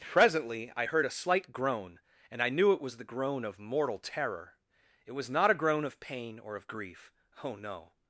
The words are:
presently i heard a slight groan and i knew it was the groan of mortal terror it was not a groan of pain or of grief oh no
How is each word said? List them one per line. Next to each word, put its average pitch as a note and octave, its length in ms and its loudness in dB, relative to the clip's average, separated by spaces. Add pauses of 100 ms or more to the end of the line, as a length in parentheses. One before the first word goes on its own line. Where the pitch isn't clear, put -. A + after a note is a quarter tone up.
presently B2 720 4
i A#2+ 120 -2
heard D#3 200 2
a B2+ 60 0
slight F3+ 420 0
groan A2 480 -2 (300)
and A#2 100 -8
i B2 80 2
knew F#3+ 240 6
it D#3 80 2
was B2 160 -8
the A#2 140 -14
groan C3 340 -2
of G2+ 160 -8
mortal A#2 400 -2
terror G#2 580 -6 (480)
it A2 80 -14
was B2+ 180 -6
not E3+ 200 4
a G#3+ 40 6
groan D3+ 300 2
of C3+ 140 -6
pain A#2 400 -10
or G#2+ 160 -10
of G2 140 -10
grief G2 440 -10 (300)
oh B2+ 140 -6
no G2 340 -10 (200)